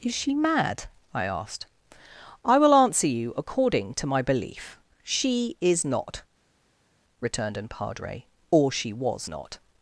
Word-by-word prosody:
"Is 245 -1 -2
she 275 +1 -1
mad?" 315 +2 0 0.3
I - - -2
asked. - - -7 0.8
"I 250 0 +6
will 295 0 +8
answer 260 -4 +6
you 115 -3 -3
according 155 - -1
to 150 - -3
my 135 -1 0
belief. 130 0 -4 0.2
She 245 -3 -1
is 175 -2 +3
not," 135 - -5 1.0
returned 105 -1 -4
an 100 +2 -8
Padre, - - -9 0.3
"or 145 -5 +5
she 115 -3 -3
was 125 +3 -4
not. - - -12
165 Hz, 140 wpm, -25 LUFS, -, 1.0 s, will